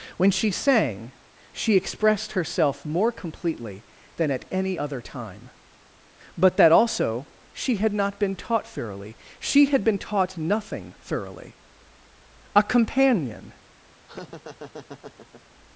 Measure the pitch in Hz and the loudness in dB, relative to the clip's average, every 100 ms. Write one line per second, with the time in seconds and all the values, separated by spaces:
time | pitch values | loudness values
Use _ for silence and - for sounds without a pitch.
0 | - - 190 - 220 - - 247 139 101 | -18 2 2 2 -2 0 2 2 2 -4
1 | 113 - - - - - - 196 - - | -12 -16 -20 -20 -20 -4 2 2 2 0
2 | 214 208 - 190 156 - 151 131 151 160 | 2 2 -2 -4 -2 2 2 2 -4 0
3 | 226 - 170 - 170 131 113 98 - - | 0 -2 -10 -4 -4 -4 -8 -10 -16 -20
4 | - - 156 131 - 185 190 170 147 135 | -18 -2 0 0 -2 -4 -2 -2 -4 -6
5 | - 135 110 90 107 - _ _ _ _ | -8 -10 -10 -12 -18 -20 _ _ _ _
6 | _ _ - - 180 180 165 170 226 - | _ _ -16 2 2 6 8 8 4 0
7 | 131 113 147 - - - - 202 214 208 | -2 -2 -8 -20 -20 -6 -2 0 0 0
8 | 196 - 196 190 - 226 - - 113 98 | -2 0 -2 -2 -2 -2 -2 -8 -6 -8
9 | 101 - - - - 277 285 277 196 202 | -10 -14 -20 -12 2 4 6 4 2 -2
10 | - 208 180 - 160 214 - 123 90 - | -2 0 0 -2 -2 -2 -2 -10 -10 -16
11 | - 135 95 95 - - - - - _ | -6 -6 -6 -12 -16 -20 -20 -20 -20 _
12 | _ _ - - - 208 208 240 226 262 | _ _ -20 -20 0 0 2 2 2 2
13 | 269 220 131 92 110 - - _ - - | 2 2 -2 -8 -14 -20 -20 _ -20 -20
14 | - - 175 160 156 139 143 156 - 165 | -16 -14 -14 -14 -16 -16 -14 -14 -14 -16
15 | 139 - 160 226 _ - - | -16 -20 -20 -20 _ -20 -20